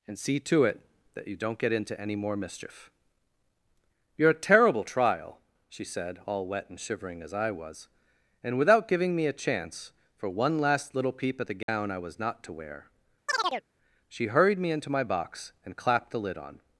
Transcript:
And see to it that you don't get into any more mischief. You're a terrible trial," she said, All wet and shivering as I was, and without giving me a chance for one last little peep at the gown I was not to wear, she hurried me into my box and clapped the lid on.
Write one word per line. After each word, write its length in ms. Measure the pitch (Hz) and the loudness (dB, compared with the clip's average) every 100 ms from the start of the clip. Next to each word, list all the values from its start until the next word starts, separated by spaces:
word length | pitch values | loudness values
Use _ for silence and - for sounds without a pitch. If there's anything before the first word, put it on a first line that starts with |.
| - | -12
And 100 | 101 | -8
see 220 | - 143 | -2 -2
to 220 | - 165 | 2 4
it 180 | 117 - _ _ _ | 4 2 _ _ _
that 140 | - - | -14 -10
you 80 | |
don't 240 | 95 110 113 | -6 -4 -2
get 140 | 120 | 0
into 260 | 113 101 113 | 0 -2 -6
any 160 | 104 | -4
more 200 | 104 104 | -4 -2
mischief. 540 | 101 90 - - - - _ _ _ _ _ _ _ _ _ _ _ _ - | -4 -6 -10 -16 -16 -20 _ _ _ _ _ _ _ _ _ _ _ _ 4
You're 140 | 156 | 4
a 160 | 160 - | 4 6
terrible 360 | 208 233 120 | 8 8 4
trial," 560 | 92 - 120 87 80 - _ _ _ | -2 4 4 4 -4 -16 _ _ _
she 140 | - | -12
said, 360 | - 101 87 90 | -8 -6 -6 -8
All 220 | - 101 92 | -4 -4 -2
wet 220 | 98 - | -4 -6
and 100 | 90 | -14
shivering 420 | - 104 95 85 | -8 -6 -6 -10
as 120 | 80 | -8
I 180 | 98 110 | -2 -2
was, 360 | 92 80 78 - _ _ _ _ _ | -4 -10 -14 -20 _ _ _ _ _
and 140 | 123 123 | -4 2
without 300 | 156 220 220 | 6 6 6
giving 280 | 180 180 | 0 2
me 120 | 170 156 | 2 0
a 60 | |
chance 580 | - - 110 82 - - _ _ _ | 0 -2 -2 -4 -12 -18 _ _ _
for 120 | 101 | -4
one 300 | 92 135 160 | 0 2 2
last 360 | 143 143 - | 2 2 0
little 160 | 131 131 | -2 -2
peep 280 | 127 131 127 | 0 -4 -2
at 60 | 123 | -6
the 80 | |
gown 360 | 95 - 110 101 | -6 -4 -2 -2
I 80 | 92 | -4
was 220 | 87 80 | -8 -6
not 240 | 113 - | -6 -6
to 80 | - | -14
wear, 380 | 80 78 71 - _ _ _ - 508 403 254 _ _ _ _ _ | -12 -12 -14 -18 _ _ _ -4 -2 -2 -4 _ _ _ _ _
she 180 | - 113 | -6 0
hurried 320 | 127 190 196 | 4 4 2
me 120 | 175 | 0
into 180 | 156 147 | -2 -2
my 140 | 139 | -2
box 500 | 117 92 80 - - _ | 0 -2 -4 -12 -16 _
and 120 | - - | -16 -4
clapped 340 | - 120 - | 2 2 0
the 100 | 120 | -6
lid 160 | 101 80 | -4 -6
on. 240 | 71 69 _ | -12 -18 _